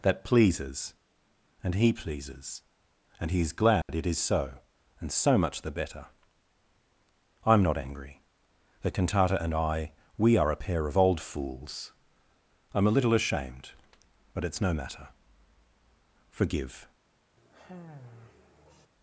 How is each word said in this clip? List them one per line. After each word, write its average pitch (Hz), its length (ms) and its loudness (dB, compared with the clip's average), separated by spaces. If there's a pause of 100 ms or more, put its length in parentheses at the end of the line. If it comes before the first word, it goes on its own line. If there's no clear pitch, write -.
That 95 200 0
pleases, 90 720 2 (680)
and 90 120 -2
he 113 180 4
pleases, 69 680 -10 (560)
and 82 100 -4
he 87 120 2
is 80 120 0
glad 107 400 4
it 80 140 -2
is 85 100 0
so 71 360 -2 (460)
and 76 120 -8
so 135 260 2
much 82 240 0
the 78 100 -6
better. 73 360 -8 (1400)
I'm 110 160 6
not 80 160 2
angry; 69 460 -12 (580)
the 95 80 -2
cantata 95 480 2
and 82 160 -2
I 80 380 -2 (240)
we 113 220 4
are 76 120 2
a 78 60 0
pair 82 300 -2
of 73 100 -4
old 92 240 4
fools; 67 720 -12 (800)
I'm 101 140 2
a 107 100 4
little 120 160 2
ashamed, 67 600 -4 (600)
but 92 100 -6
it's 85 200 -6
no 92 100 0
matter." 73 380 -8 (1200)
"Forgive 78 580 -4 (2250)